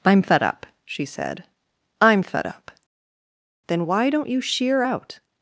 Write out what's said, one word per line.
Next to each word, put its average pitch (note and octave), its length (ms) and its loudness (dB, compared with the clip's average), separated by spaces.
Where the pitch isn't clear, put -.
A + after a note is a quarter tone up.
"I'm G3 180 6
fed E3+ 240 2
up," - 220 -4
she - 200 -8
said. - 380 -10
"I'm G#3+ 220 4
fed - 220 -4
up." - 260 -14
"Then E3+ 180 -2
why G#3 240 0
don't D4+ 200 -2
you B3+ 120 -2
sheer C4 400 -2
out?" - 380 -6